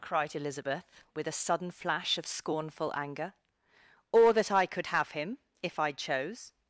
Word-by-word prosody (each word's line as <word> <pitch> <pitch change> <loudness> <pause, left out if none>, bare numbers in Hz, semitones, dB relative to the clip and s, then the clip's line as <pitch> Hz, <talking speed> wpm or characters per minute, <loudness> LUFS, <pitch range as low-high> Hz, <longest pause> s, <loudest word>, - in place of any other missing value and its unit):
cried 155 -3 -1
Elizabeth, 145 +1 -6
with 155 0 -5
a - - -2
sudden 175 +3 -1
flash 175 0 0
of 170 - -7
scornful 155 0 -4
anger," 145 +5 -5 0.8
or 230 0 +10
that 215 -2 +3
I 190 -1 +6
could 175 -2 -5
have 150 - +1
him 165 - -5 0.2
if 175 -3 -4
I 150 -1 +2
chose? 135 - -4
155 Hz, 160 wpm, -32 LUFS, 150-180 Hz, 0.8 s, or